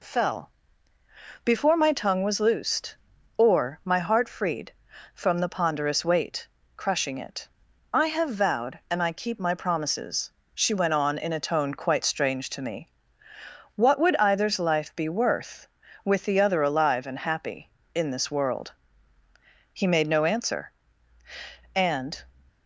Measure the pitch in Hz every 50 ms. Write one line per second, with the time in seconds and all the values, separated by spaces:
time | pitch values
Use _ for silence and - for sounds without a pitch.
0 | - - - 247 214 151 113 92 76 _ _ _ _ _ _ _ _ _ _ _
1 | _ _ - - - - - - _ 240 233 - - 302 330 339 311 311 294 -
2 | - 208 185 185 190 208 202 - 214 226 220 151 - - - - - - - _
3 | _ _ _ _ _ _ _ - 226 233 190 147 123 127 151 - _ 185 180 180
4 | 170 170 220 233 247 - - - 214 180 135 - - - _ _ _ _ - -
5 | - - _ - - 196 175 175 180 175 - - 175 165 156 147 147 147 147 -
6 | - 165 175 175 143 - - - - _ _ _ _ _ _ - - 196 185 -
7 | - 147 131 131 - - _ - - _ _ _ _ _ _ _ _ _ - 262
8 | 311 320 311 311 330 294 220 190 202 180 143 117 117 127 - - _ _ 175 180
9 | 175 170 170 - - 233 226 - 185 175 180 180 - 185 170 160 151 147 - -
10 | - 87 - - - - _ _ _ _ _ - - - 220 185 175 160 156 151
11 | 143 143 147 - - 165 165 151 - - 175 156 143 139 143 - - 180 156 143
12 | - - - - 147 131 131 131 135 - - - 135 120 101 - 165 _ _ _
13 | _ _ _ _ _ - - - - - - - - _ _ - 220 254 285 277
14 | 311 359 - - 214 202 202 190 208 214 208 - 175 165 156 151 151 - _ -
15 | 156 156 165 202 247 226 135 82 - - - - - _ _ _ _ - - -
16 | _ 196 196 190 - 214 196 190 202 202 190 160 147 143 147 156 156 147 127 123
17 | - 139 127 135 - 160 160 160 - 120 87 - - _ _ _ _ _ _ 170
18 | 165 147 127 127 - - 147 143 139 131 117 - - - - _ _ _ _ _
19 | _ _ _ _ _ _ _ _ _ _ _ _ _ _ _ - 196 180 175 160
20 | 156 151 160 156 156 160 202 233 - - - 71 - - _ _ _ _ _ _
21 | _ _ _ _ _ - - - - - - - - - _ 190 185 175 156 131
22 | 127 143 - - - - _ _ _ _ _ _ _